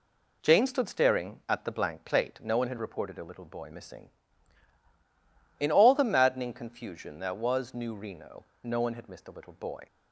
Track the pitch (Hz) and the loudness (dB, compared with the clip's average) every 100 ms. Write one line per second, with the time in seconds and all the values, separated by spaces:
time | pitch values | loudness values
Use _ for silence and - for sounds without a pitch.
0 | _ _ _ _ - 170 262 - 233 - | _ _ _ _ 6 6 6 -2 -4 2
1 | 139 101 90 120 - 107 - 110 92 80 | 2 2 -2 -12 -4 -4 -4 -4 -4 -4
2 | - 139 87 - 107 113 127 120 110 - | 0 0 0 -8 -2 -2 -2 -6 -8 -6
3 | 98 90 85 90 85 87 76 78 - 55 | -8 -8 -12 -12 -14 -12 -12 -14 -14 -18
4 | 50 _ _ _ _ _ _ _ _ _ | -18 _ _ _ _ _ _ _ _ _
5 | _ _ _ _ _ _ 147 160 226 269 | _ _ _ _ _ _ 2 8 8 8
6 | 254 143 131 127 123 113 117 - 110 82 | 4 6 4 4 -6 -6 -10 -8 -10 -10
7 | 85 76 92 98 120 131 123 120 117 107 | -12 -6 -6 -2 0 0 -2 -8 -8 -6
8 | 104 82 76 - _ _ 120 117 120 117 | -10 -12 -14 -18 _ _ -4 -2 -2 -4
9 | 113 90 - 87 82 85 98 69 - _ | -12 -16 -14 -16 -16 -10 -8 -8 -14 _
10 | _ | _